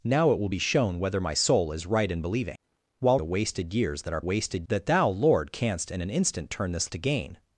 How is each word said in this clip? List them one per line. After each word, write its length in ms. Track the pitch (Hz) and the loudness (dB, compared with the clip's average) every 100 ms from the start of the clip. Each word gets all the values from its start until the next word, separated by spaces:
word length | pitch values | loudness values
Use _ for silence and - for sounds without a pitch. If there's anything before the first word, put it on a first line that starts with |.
Now 280 | 117 139 165 | 2 4 4
it 80 | 98 | 4
will 100 | 101 | 2
be 100 | 95 | 0
shown 400 | - 151 110 87 | 2 2 2 0
whether 220 | 95 95 | 0 0
my 140 | 87 | 0
soul 400 | 76 - 123 80 | 0 4 4 2
is 120 | 78 87 | -4 0
right 240 | 110 101 | 0 2
in 120 | 85 | -2
believing, 340 | 82 117 90 - _ _ _ _ | -2 -2 -4 -10 _ _ _ _
while 200 | 127 135 | 4 4
the 80 | |
wasted 480 | 80 92 107 - 85 | 2 0 -2 -4 -4
years 300 | 107 92 73 | 0 0 -2
that 100 | - | -4
are 80 | 80 | -4
wasted, 480 | 85 104 - 92 82 | 0 -2 -2 -6 -2
that 160 | 104 - | -2 0
Thou, 240 | 175 135 | 2 2
Lord, 420 | 95 151 104 76 | 2 4 2 0
canst 400 | - 117 90 - | -4 -4 -2 -6
in 80 | 90 | -6
an 100 | 87 | -2
instant 400 | 139 185 - 73 | -2 -2 -4 -8
turn 220 | - 95 | -6 -4
this 180 | 87 - | -4 -6
to 100 | 87 | -4
gain. 400 | 127 139 73 92 _ | -2 -2 -6 -14 _